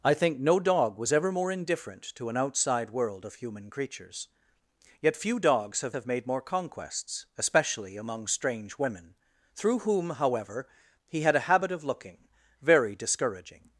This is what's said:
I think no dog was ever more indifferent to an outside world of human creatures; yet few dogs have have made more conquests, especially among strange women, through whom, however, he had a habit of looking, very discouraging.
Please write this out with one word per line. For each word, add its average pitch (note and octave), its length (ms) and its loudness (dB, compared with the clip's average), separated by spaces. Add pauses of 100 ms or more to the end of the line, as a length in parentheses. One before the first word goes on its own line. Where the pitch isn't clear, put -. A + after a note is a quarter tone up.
I D3 120 6
think D#3 240 0
no D#3+ 200 4
dog E3+ 380 2
was A#2 160 0
ever E3 180 4
more F#3 200 -2
indifferent E3 520 -4 (120)
to A#2 140 -6
an A#2 80 -2
outside B2+ 520 0
world G#2+ 340 -2
of G#2 120 -12
human G#2 340 -10
creatures; G2+ 600 -10 (720)
yet D#3 160 2
few A#3 240 -4
dogs A#2+ 420 2
have B2 140 -6
have B2+ 140 -6
made B2 220 -2
more B2+ 140 -2
conquests, - 880 -8 (100)
especially G#2 580 0
among A2+ 320 -8
strange A2 500 -4
women, F#2+ 380 -4 (400)
through A#3 240 2
whom, G3 300 0
however, B2 580 -2 (400)
he D#3+ 140 -4
had D3+ 160 6
a B2+ 100 0
habit F#3 240 4
of D#3+ 140 -8
looking, A#2 420 -8 (340)
very C3 320 6
discouraging. G2+ 760 -4 (100)